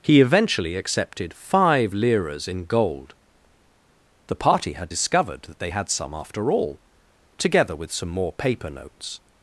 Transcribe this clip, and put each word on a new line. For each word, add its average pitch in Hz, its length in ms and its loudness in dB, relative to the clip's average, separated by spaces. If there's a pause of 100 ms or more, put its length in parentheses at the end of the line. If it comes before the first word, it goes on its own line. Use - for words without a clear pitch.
He 151 180 8
eventually 127 560 4
accepted 95 580 -4
five 143 600 2
liras 101 540 0
in 92 180 -6
gold 85 500 -2 (1120)
the - 60 -4
party 170 380 0
had 85 180 -10
discovered 117 560 -2
that - 160 -20
they 87 100 -6
had 92 220 -4
some 73 240 -6
after 104 360 -4
all 107 300 -2 (580)
together 160 380 2
with 82 160 -10
some - 160 -8
more 87 240 -4
paper 120 380 -4
notes. - 500 -14 (220)